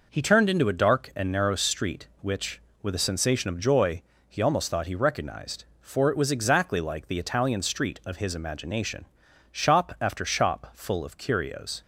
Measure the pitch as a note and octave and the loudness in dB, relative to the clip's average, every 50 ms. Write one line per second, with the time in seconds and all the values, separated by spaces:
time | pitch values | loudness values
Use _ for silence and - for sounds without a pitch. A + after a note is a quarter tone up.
0 | _ _ - D3+ C#3 - G#3 A3+ A3 F#3+ F#3+ F3+ C3+ G#2 F#2+ F2 G2+ G2+ B2 B2+ | _ _ -4 -4 4 6 6 6 6 4 4 4 4 2 4 4 6 6 6 4
1 | - - - G2 F#2+ F#2+ F#2 G2 G2+ G2+ G2 - - - - - A2+ F#2 - - | 0 -10 -6 -4 -2 0 0 2 2 2 2 0 -2 -2 -2 -2 -2 -4 -4 -6
2 | - - _ _ - G2 G2 F#2+ - - - - - _ _ _ - G#2 F#2 F2+ | -12 -20 _ _ -4 -4 -4 -4 -4 -8 -10 -12 -20 _ _ _ -6 -6 -4 -2
3 | - - F#2+ F#2 - B2+ C3 - - G2+ F2 E2+ G2 B2+ C#3+ C3 G#2 F2 E2 E2+ | -2 -2 -2 0 2 0 0 0 0 -4 -4 -2 2 2 4 4 4 2 0 -6
4 | _ _ _ _ _ _ - G2+ G#2 C#3+ D#3 G2 - - - E2+ E2 F#2 F2+ F2+ | _ _ _ _ _ _ -4 0 0 2 0 0 -2 -2 -4 -4 -4 -4 -2 0
5 | B2 D3+ D3 - D2+ C#2 G#1 G#1+ G1+ - - - - _ _ _ _ - - C3+ | 0 0 0 -2 -10 -10 -10 -12 -12 -12 -12 -14 -14 _ _ _ _ -6 0 2
6 | C3+ D3 C#3 D3 C#3+ C3+ D3 A#2+ G#2+ A#2 C#3+ F3 F#3 - G#2 F2+ D#2+ D#2 D#2 D#2 | 2 2 2 2 0 0 0 -2 2 2 2 2 2 0 -2 -2 -2 -2 -6 -8
7 | - _ F#2 E2+ E2 - - B2 B2+ C3+ A#2+ G2 F#2 - - - - F#2+ - - | -6 _ -4 -4 -4 -2 0 0 0 0 0 -2 -2 -4 -4 -2 -4 -4 -4 -8
8 | _ F#2+ F#2 - G#2+ F#2+ E2+ E2 D#2+ D#2+ D2+ - - D#2 G2+ A2+ G2+ - - - | _ -12 -6 -4 -4 -4 -4 -4 -6 -8 -8 -8 -8 -6 -4 -4 -4 -4 -8 -10
9 | - _ _ _ _ _ _ _ _ _ - - - - D3+ F3 F3 - - - | -14 _ _ _ _ _ _ _ _ _ -8 -2 2 4 4 4 2 0 -6 -4
10 | A#2 G2+ - - F#2 - - - A#2+ F#2 D#2 - - - - - - - G2+ F2 | -2 -2 -2 -4 -4 -4 2 2 2 2 2 -2 -8 -20 -20 -14 -4 -4 -2 -2
11 | D2 C#2+ - - - - B2 F#2 D2 C2+ - - - - - - _ | -2 -6 -12 -8 -4 -2 0 0 -2 -4 -8 -10 -10 -10 -12 -10 _